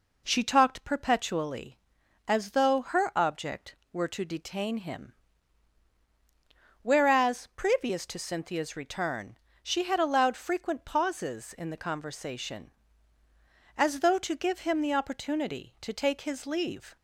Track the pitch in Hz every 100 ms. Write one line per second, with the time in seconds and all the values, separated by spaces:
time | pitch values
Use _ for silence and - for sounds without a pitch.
0 | _ _ - 247 233 269 262 - - 277
1 | - 233 - 170 151 131 - _ _ _
2 | _ _ - 220 202 269 269 269 247 359
3 | 392 - 165 147 151 139 - _ _ 175
4 | 170 - 170 165 - 190 208 226 175 113
5 | - _ _ _ _ _ _ _ _ _
6 | _ _ _ _ _ _ _ _ 220 294
7 | 277 262 247 240 - - 381 508 254 180
8 | - 170 - 170 160 170 151 - 139 -
9 | 170 120 101 - _ _ - 349 359 370
10 | 311 269 254 254 - 349 - 294 - 302
11 | 359 339 156 113 - - 165 156 175 151
12 | 151 - 156 123 - 107 - _ _ _
13 | _ _ _ _ _ _ _ - 294 277
14 | 339 370 - 302 359 370 330 311 294 285
15 | 277 269 - 302 254 131 - _ - 214
16 | 285 277 302 269 277 320 302 - - -